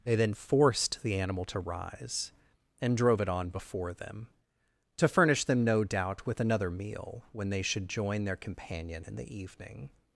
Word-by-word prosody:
They 120 -2 +2
then 110 -2 +3
forced 135 +6 +4
the 110 -4 0
animal 95 -1 -2
to 105 0 -5
rise, 85 -8 -6 0.5
and 120 -1 +2
drove 120 -2 +5
it 100 - 0
on 90 0 -2
before 90 -1 -7
them, 105 +5 -13 0.7
to - - +6
furnish 165 -7 +5
them, 125 -3 +3
no 110 -2 +4
doubt, 95 -1 -3
with 120 -2 -3
another 110 -6 +1
meal 105 +6 -9
when 100 -4 -5
they 100 -1 -1
should 95 0 -1
join 105 +1 -2
their 95 -2 -2
companion 85 -1 -10
in 100 +1 -12
the 110 - -10
evening." 95 -7 -13
105 Hz, 175 wpm, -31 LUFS, 95-115 Hz, 0.7 s, to